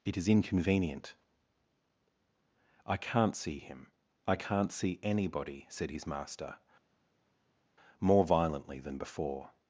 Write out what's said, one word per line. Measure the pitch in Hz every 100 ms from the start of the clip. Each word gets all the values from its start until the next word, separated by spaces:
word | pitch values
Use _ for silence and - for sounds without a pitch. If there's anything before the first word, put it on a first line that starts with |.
'It | - 98
IS | 87
inconvenient. | 107 - 92 87 98 87 69 - - _ _ _ _ _ _ _ _ _ _ _ _ _ _ _ _
I | - 101
can't | - 120 107
see | - - 71
him. | - 65 62 _ _ _ -
I | 95
can't | - 101 101
see | - 95 90
anybody,' | 104 104 95 73 71 69 -
said | - -
his | 76 -
master, | 71 71 - 71 - _ _ _ _ _ _ _ _ _ _ _ _ - _
more | 95 98
violently | 92 82 82 71 67 67
than | 69 69
before. | - - 76 67 64 _